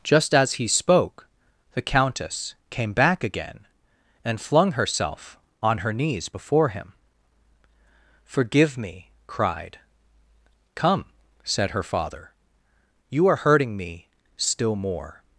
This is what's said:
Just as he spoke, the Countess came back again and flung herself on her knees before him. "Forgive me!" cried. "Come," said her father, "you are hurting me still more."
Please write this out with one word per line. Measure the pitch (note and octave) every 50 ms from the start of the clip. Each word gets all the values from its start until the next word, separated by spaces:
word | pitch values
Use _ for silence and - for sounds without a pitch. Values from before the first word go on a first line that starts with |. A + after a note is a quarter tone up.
| _
Just | - D3 D#3 - - -
as | C#3 C3+ B2+ -
he | - A#2+
spoke, | G#2+ - - - - F3+ E3+ G#2 - _ - - _ _ _ _ _ _ _ _ _ _
the | B2+
Countess | - - - C3+ C3+ C3+ - - - - - - - - - _ _ _
came | - - A#2 G#2+ G2
back | A2+ C3 E3 F#3 - -
again | G#2 - F2+ D#2 - - - - _ _ _ _ _ _ _ _ _ _ _ _
and | A#2 A2+ A2
flung | - - C#3+ D#3 F#3+ G3 C3+
herself | A#2+ G#2+ - - - G2 D2+ - - - - - _ _ _ _ _
on | - A2 A2+ G2
her | F2 A2+ G#2+
knees | A#2 D3 D#3+ B2 F2 -
before | - - G2 - - C#3+ D#3 D#3+ C3
him. | F#2+ F#2 - - _ _ _ _ _ _ _ _ _ _ _ _ _ _ _ _ _ _ _ _ _ _ _ _ _ _ _
"Forgive | _ - C#3 B2+ G#2 - C#3+ D#3+ D3+ C3
me!" | B2 A2 F#2 E2 F#2+ - _ _ _ _
cried. | - - - A2 F#2 E2 D#2+ E2 F2 - - _ _ _ _ _ _ _ _ _ _ _ _ _ _ _ _ _ _ _
"Come," | - - E3+ G3 - - _ _ _ _ _ _ _ _
said | - - - G2+ F#2+
her | - G2+ F2+
father, | - - F2 D#2 D#2 - - - - _ _ _ _ _ _ _ _ _ _ _ _ _ _ _ _
"you | B2+ C#3+ F3+
are | G3 D#3+
hurting | C3+ - D3+ D3+ D3 C3+ A#2 G#2
me | F#2+ F2+ E2+ E2+ F2 _ _ _ _ _ _ _
still | - - - - - A#2+ A2+ G#2+
more." | G2+ G2 G2 F#2 D#2 C#2+ D2 - - _ _ _